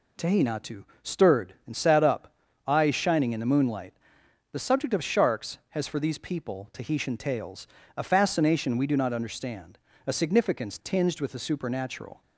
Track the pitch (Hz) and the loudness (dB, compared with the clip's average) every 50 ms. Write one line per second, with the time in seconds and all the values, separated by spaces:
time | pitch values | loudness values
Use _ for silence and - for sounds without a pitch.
0 | _ _ _ - - 170 196 208 147 120 113 107 - - 117 101 - _ - _ | _ _ _ -4 -2 0 2 2 2 2 -2 -6 -8 -10 -14 -14 -16 _ -20 _
1 | _ - - - 196 180 147 117 98 - - _ _ - 117 - - 165 156 151 | _ -12 4 6 8 8 8 6 2 -6 -16 _ _ -12 -10 0 4 4 6 6
2 | 151 147 117 - - - _ _ _ _ _ _ _ - 143 156 156 151 143 - | 6 4 2 0 -6 -20 _ _ _ _ _ _ _ 0 2 2 4 2 0 0
3 | - 180 165 156 135 120 117 110 113 123 139 143 139 123 110 95 87 92 _ _ | 0 2 2 2 2 0 -2 -4 0 2 2 2 2 2 -2 -6 -12 -14 _ _
4 | _ _ _ _ _ _ _ _ _ _ - 143 - - 254 269 - 247 220 175 | _ _ _ _ _ _ _ _ _ _ -10 -8 0 0 0 0 2 -2 -2 -2
5 | - - - 208 170 127 113 107 - - - _ _ _ - 156 135 - - 147 | -2 -2 2 4 4 4 2 -2 -6 -14 -14 _ _ _ -6 -6 -6 -4 -4 -2
6 | 143 160 156 - - - 185 165 - - 98 95 98 _ - - 117 - 156 143 | -2 -2 -4 -6 -6 -6 -6 -6 -6 -8 -10 -10 -10 _ -14 -12 -4 -4 -2 -2
7 | - 139 120 107 - 143 131 113 95 87 95 - - _ - - - _ _ - | -2 -4 -6 -4 -4 -4 -4 -4 -6 -10 -12 -14 -18 _ -20 -20 -20 _ _ -10
8 | 127 - 185 190 202 185 - - 156 156 165 156 - 135 120 123 139 143 147 135 | 0 2 4 4 4 4 2 2 4 4 2 2 0 -2 -2 -2 0 0 0 0
9 | 131 127 120 117 117 110 - - - 127 113 95 82 85 - _ _ _ _ _ | 0 0 -2 -4 -6 -8 -8 -8 -8 -8 -8 -10 -14 -18 -20 _ _ _ _ _
10 | _ - 135 - 170 151 180 233 226 - 165 - 123 104 - - _ - - 190 | _ -6 -2 -2 -2 2 2 2 2 2 -4 -4 -6 -8 -8 -12 _ -4 0 2
11 | 180 180 160 - 147 139 - 123 - - 156 139 - 120 123 131 131 127 - - | 2 0 0 -2 -6 -6 -6 -8 -4 -4 -4 -2 -2 -4 -4 -4 -4 -6 -8 -12
12 | - - - - _ _ _ | -12 -16 -16 -20 _ _ _